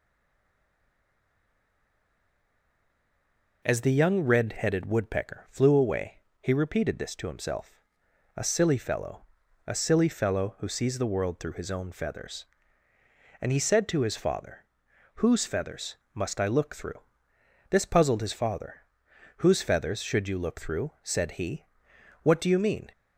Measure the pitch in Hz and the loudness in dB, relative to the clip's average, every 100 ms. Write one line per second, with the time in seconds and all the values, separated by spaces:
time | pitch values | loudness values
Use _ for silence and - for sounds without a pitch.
0 | _ _ _ _ _ _ _ _ _ _ | _ _ _ _ _ _ _ _ _ _
1 | _ _ _ _ _ _ _ _ _ _ | _ _ _ _ _ _ _ _ _ _
2 | _ _ _ _ _ _ _ _ _ _ | _ _ _ _ _ _ _ _ _ _
3 | _ _ _ _ _ _ - 120 135 135 | _ _ _ _ _ _ -2 2 2 4
4 | 165 196 135 120 113 - 107 95 98 110 | 4 4 4 4 4 -2 -2 -2 0 -2
5 | 101 - - - - - 135 143 123 65 | 0 -6 -6 -16 -20 4 6 6 4 0
6 | 50 _ _ _ - 135 151 220 175 76 | -6 _ _ _ 0 0 2 0 0 -2
7 | 69 - 92 62 - 58 - _ _ _ | -8 -8 -10 -8 -6 -6 -8 _ _ _
8 | _ _ _ - - - 170 135 - 57 | _ _ _ -6 -4 2 2 2 0 -4
9 | 50 - - _ _ _ - - - 160 | -6 -14 -20 _ _ _ -8 -4 2 4
10 | 165 - 104 95 98 - 101 - 123 127 | 4 0 0 0 -2 -6 -8 -4 -4 -2
11 | 120 95 92 87 80 76 90 92 92 - | -2 0 -2 -4 -8 -8 -8 -8 -8 -8
12 | 76 - - - - _ _ _ _ _ | -8 -8 -14 -16 -18 _ _ _ _ _
13 | _ _ _ - 123 139 - 214 208 160 | _ _ _ -8 -2 0 4 2 2 0
14 | 110 - 82 58 - - _ _ _ _ | 0 -2 -4 -4 -10 -20 _ _ _ _
15 | _ - 226 247 - 92 85 - - - | _ 0 2 2 0 -4 -6 -10 -14 -14
16 | _ 104 95 - 101 127 147 - - - | _ -6 -4 -2 0 0 -2 -10 -12 -12
17 | _ _ _ _ _ _ _ 190 - 175 | _ _ _ _ _ _ _ 0 4 4
18 | 147 110 107 - 113 98 - - _ _ | 4 2 -2 -4 -4 -4 -10 -16 _ _
19 | _ - - _ 170 190 - 85 80 104 | _ -20 -20 _ 2 4 2 0 0 -6
20 | - 110 95 92 85 - - 80 143 _ | -2 -2 0 -4 -4 -6 -6 -4 -4 _
21 | - - 85 - 87 147 _ _ _ - | -6 -2 -2 -4 -6 -8 _ _ _ -20
22 | - - 151 160 180 185 208 117 - _ | -20 0 2 2 2 2 2 -2 -10 _
23 | _ | _